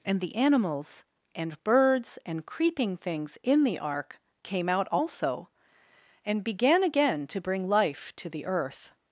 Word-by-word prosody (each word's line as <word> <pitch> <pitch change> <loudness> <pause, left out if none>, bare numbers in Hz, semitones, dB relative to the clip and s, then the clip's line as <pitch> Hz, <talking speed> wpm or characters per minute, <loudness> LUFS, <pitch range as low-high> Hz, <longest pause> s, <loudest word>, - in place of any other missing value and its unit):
And 195 -1 0
the 180 +1 -6
animals, 220 - +1 0.3
and 165 -1 -7
birds, 260 +2 +4
and 160 -2 -7
creeping 290 - 0
things 155 -4 -6
in 285 +4 +5
the 215 - +1
ark, 145 -1 -6 0.2
came 180 -2 -2
out 190 +1 +1
also, 320 - -2 0.7
and 210 0 -1
began 250 - +4
again 285 - +2
to 190 +7 -5
bring 185 0 -3
life 205 -8 +1
to 170 - -7
the 155 -2 -9
earth. 175 -8 -4
190 Hz, 150 wpm, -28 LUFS, 165-255 Hz, 0.7 s, in